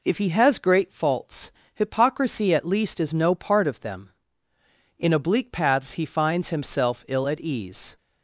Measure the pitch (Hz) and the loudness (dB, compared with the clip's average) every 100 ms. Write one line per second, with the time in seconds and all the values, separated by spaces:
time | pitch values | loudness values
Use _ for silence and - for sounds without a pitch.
0 | - 170 202 175 262 247 180 185 - - | -4 -2 -2 4 4 4 2 2 2 -2
1 | 156 127 - - - _ _ _ 214 - | 0 0 -6 -18 -18 _ _ _ -6 2
2 | 247 262 269 - 202 156 165 202 214 - | 2 2 -4 0 2 2 0 -2 -2 -2
3 | 156 156 165 180 - 208 170 - 107 92 | -2 0 0 0 0 2 2 -4 -10 -10
4 | 98 _ _ _ _ _ _ _ _ _ | -14 _ _ _ _ _ _ _ _ _
5 | 170 156 160 233 - - 151 135 131 - | 2 2 2 0 0 -2 0 0 -2 -6
6 | 156 - 156 170 170 160 139 - 123 123 | -4 0 0 0 -2 -4 -4 0 0 -2
7 | - 131 135 151 165 127 92 - - - | -4 -2 -2 -4 -4 -4 -6 -12 -18 -20
8 | _ _ | _ _